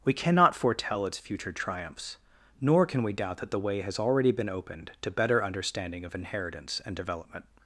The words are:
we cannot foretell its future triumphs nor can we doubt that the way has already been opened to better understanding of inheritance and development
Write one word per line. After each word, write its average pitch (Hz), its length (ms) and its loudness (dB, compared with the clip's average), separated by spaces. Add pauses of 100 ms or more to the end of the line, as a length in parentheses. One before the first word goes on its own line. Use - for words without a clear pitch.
we 139 100 4
cannot 175 420 6
foretell 107 500 0
its 92 140 -4
future 98 320 -6
triumphs 87 640 -8 (420)
nor 156 260 6
can 131 180 -2
we 104 100 0
doubt 98 240 -2
that 104 140 -8
the 101 80 0
way 101 220 0
has 95 180 -4
already 127 320 4
been 107 180 -2
opened 87 420 -8 (100)
to 104 100 -4
better 113 320 2
understanding 92 640 -4
of 87 100 -10
inheritance 90 680 -6
and 95 100 -6
development 87 500 -8 (200)